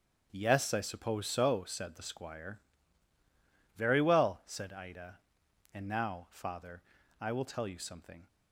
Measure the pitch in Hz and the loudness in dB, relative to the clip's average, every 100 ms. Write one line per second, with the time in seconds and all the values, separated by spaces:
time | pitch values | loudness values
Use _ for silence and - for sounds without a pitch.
0 | _ _ _ 95 110 131 - 107 - - | _ _ _ -2 4 4 4 -2 -2 -6
1 | 117 110 - - 131 110 90 - 87 80 | -4 -2 -2 2 4 2 -4 -10 -10 -10
2 | - - 85 80 87 107 _ _ _ _ | -14 -12 -12 -10 -12 -12 _ _ _ _
3 | _ _ _ _ _ _ _ - 113 135 | _ _ _ _ _ _ _ -2 4 6
4 | 156 170 113 92 - - 95 95 92 87 | 8 8 6 2 -12 -10 -10 -10 -12 -12
5 | 87 92 _ _ _ _ _ 101 98 110 | -14 -16 _ _ _ _ _ -10 -2 0
6 | 113 90 87 - 95 87 87 87 _ _ | 0 -4 -12 -8 -6 -6 -10 -16 _ _
7 | _ _ 110 120 131 - 107 90 - 87 | _ _ -2 -2 -2 -4 -4 -6 -10 -12
8 | - 85 90 _ _ | -16 -20 -20 _ _